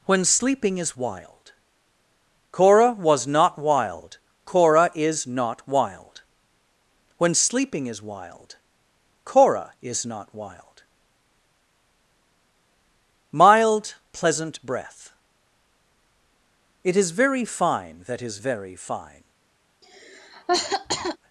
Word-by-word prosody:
When 195 -1 +2
sleeping 235 - +2
is 165 -6 -5
wild, 120 -8 -11 1.0
Cora 210 +7 +6
was 155 - +1
not 155 +5 +2
wild. 150 -1 -3 0.3
Cora 170 -1 +4
is 155 -2 -2
not 125 -1 -6
wild. 130 -8 -4 1.0
When 170 -1 +1
sleeping 245 - +1
is 110 -4 -11
wild 100 -5 -17 0.7
Cora - - +3
is 120 -2 -5
not 115 -1 -13
wild. 105 -4 -18 2.5
Mild 215 +6 +5 0.2
pleasant 160 -5 -3
breath. 125 -1 -10 1.7
It 180 0 0
is 200 -4 +2
very 260 +6 +1
fine 90 - -4
that 125 0 -8
is 115 -4 -10
very 100 -5 -8
fine. - - -12
155 Hz, 85 wpm, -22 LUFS, 120-185 Hz, 2.5 s, Cora